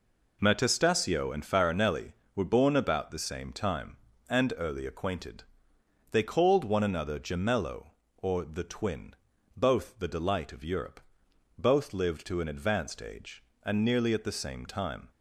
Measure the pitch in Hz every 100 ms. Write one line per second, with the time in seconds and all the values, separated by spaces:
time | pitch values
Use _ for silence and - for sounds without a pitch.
0 | _ _ _ _ 104 101 127 - 170 180
1 | - 78 67 73 - 95 87 87 107 73
2 | - _ _ - 92 117 139 143 104 78
3 | - 78 - 67 65 - 104 78 50 -
4 | _ _ - 123 127 - 82 69 67 -
5 | 95 90 - - - _ _ _ _ _
6 | _ 110 107 - 180 190 120 104 104 87
7 | 73 73 - 87 101 123 73 60 - _
8 | _ _ 95 90 78 80 - - 107 69
9 | 50 - _ _ _ - 127 123 - -
10 | 85 82 87 98 71 73 78 90 - -
11 | - _ _ _ _ - 120 143 - 95
12 | 90 78 - 90 80 71 104 104 76 -
13 | 55 52 - - _ _ 101 104 113 123
14 | 117 110 107 - 71 64 - - 92 58
15 | - _